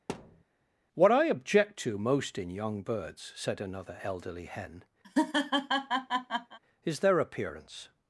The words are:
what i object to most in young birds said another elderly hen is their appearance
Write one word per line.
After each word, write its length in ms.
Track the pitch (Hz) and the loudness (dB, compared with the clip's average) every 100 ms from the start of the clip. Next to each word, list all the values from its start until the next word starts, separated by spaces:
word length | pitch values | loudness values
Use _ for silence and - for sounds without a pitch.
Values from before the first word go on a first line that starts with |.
| - - - _ _ _ _ _ _ | -10 -12 -12 _ _ _ _ _ _
what 180 | - 190 | 6 6
i 140 | 254 320 | 8 4
object 520 | 170 - 202 208 - | 0 4 4 4 -2
to 160 | - 101 | -6 -2
most 400 | 110 139 - - | 2 2 0 -8
in 140 | 87 | -8
young 320 | 92 110 104 | -4 -4 -4
birds 500 | 95 110 78 - - - | -4 -4 -4 -12 -16 -6
said 240 | - 107 | -6 -4
another 400 | 98 95 92 - | -6 -8 -10 -8
elderly 440 | 101 92 92 87 85 | -6 -6 -8 -10 -10
hen 360 | - 95 95 - _ - 285 285 302 277 277 277 269 269 254 - 247 254 233 - - _ _ | -10 -10 -14 -20 _ -2 0 2 0 0 -2 0 -2 0 -4 -2 -4 -2 -8 -8 -20 _ _
is 160 | - 151 | -6 2
their 220 | 196 175 | 4 4
appearance 680 | 123 - 92 73 - - - _ | 2 -4 -6 -8 -14 -18 -18 _